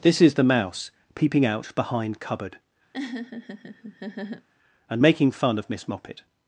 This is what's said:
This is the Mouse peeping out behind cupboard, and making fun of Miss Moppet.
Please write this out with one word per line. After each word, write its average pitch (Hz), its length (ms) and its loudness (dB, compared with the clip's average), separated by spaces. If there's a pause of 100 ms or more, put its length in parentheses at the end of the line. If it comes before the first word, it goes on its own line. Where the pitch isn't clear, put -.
This 165 180 4
is 156 140 8
the 139 100 2
Mouse 120 460 0 (240)
peeping 147 320 2
out 110 300 -4
behind 113 440 -4
cupboard, 104 380 -10 (2250)
and 117 160 2
making 151 300 6
fun 117 260 -2
of 104 100 -10
Miss 107 180 -10
Moppet. - 360 -12 (260)